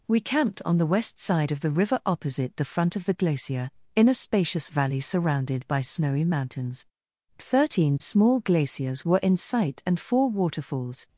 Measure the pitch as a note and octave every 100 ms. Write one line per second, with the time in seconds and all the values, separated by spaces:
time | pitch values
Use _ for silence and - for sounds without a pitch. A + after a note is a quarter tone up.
0 | - A3+ - C#4+ C4 - - E3+ D#3+ G3
1 | A#3 - - E3+ D3 C#3+ D#3 D3 G#3 C4
2 | - F3 C#3+ C3 B2+ - C#3+ - E3+ G3+
3 | F3 F#3 F3 C#3 - C3 B2+ - - -
4 | A#3 B3+ - G#3 E3+ E3 - D3 C3+ C3+
5 | - F3+ E3+ C#3+ C3 C3 - C#3 B2+ -
6 | D3 C#3 E3 D3+ C3 - B2 B2 - _
7 | _ _ _ - - C4 D4+ - D3+ C#3
8 | - G3+ A3 B3+ - E3+ C#3+ - C3 C3
9 | E3 F#3 F#3+ F#3 - B3 D#3+ - - F3
10 | - B3 C4+ G3+ F3 D#3 - C3+ B2 B2
11 | -